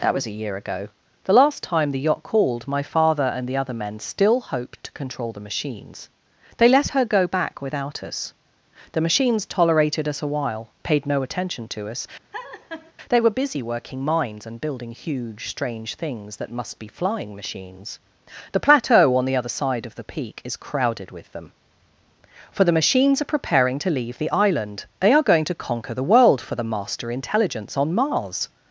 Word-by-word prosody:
"That - - +2
was 135 - -1
a 105 -1 -8
year 105 -3 -4
ago. 100 0 -6 0.4
The 190 - +2
last 280 +5 +6
time 155 -4 0
the 135 - -3
yacht 155 +3 0
called, 130 - +1
my 140 0 -1
father 155 -2 +2
and 125 0 -5
the 130 - -4
other 135 -2 -2
men 105 -1 -6
still 215 - +2
hoped 125 - -7
to - - -10
control 130 -4 -6
the 105 -1 -13
machines. - - -7 0.5
They 235 - +8
let 270 +3 +5
her 270 -2 +2
go 200 -5 +3
back 185 -4 -2
without 140 +1 -5
us. - - -6 0.6
The 160 - 0
machines 220 - +3
tolerated 155 -3 +2
us 150 0 -4
a - - -1
while; 140 -7 -4
paid 150 -3 0
no 140 -1 0
attention 135 -3 -5
to 105 -2 -7
us; 115 +4 -6 1.0
they 240 -1 +5
were 230 0 +5
busy 260 - -3
working 120 +3 -6
mines 135 -9 -1
and 115 0 -11
building 125 -5 -6
huge, 120 -3 -7
strange 110 -2 -5
things 110 -10 -8
that - - -7
must 120 -1 -8
be 110 - -11
flying 175 - -4
machines; 95 +1 -10 0.5
the - - +2
plateau 245 - +7
on 130 0 +3
the 130 0 0
other 125 -1 -1
side 130 -3 -2
of - - -13
the - - -11
peak - - -9
is - - -5
crowded - - -3
with - - -15
them. - - -12 1.0
"For 195 - +3
the 170 -2 +3
machines 265 - +4
are 295 - -7
preparing 135 - +2
to 180 - -1
leave 125 -5 -3
the 155 - -3
island! 140 - +1
They 205 +7 +5
are 305 - +7
going 160 - +4
to 170 +2 -5
conquer 120 -2 -5
the 130 - -4
world 210 - +7
for - - -7
the 120 - -3
Master 110 +1 -4
Intelligence 135 - -2
on 145 +5 +1
Mars! 270 +7 -1
140 Hz, 190 wpm, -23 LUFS, 115-180 Hz, 1.0 s, They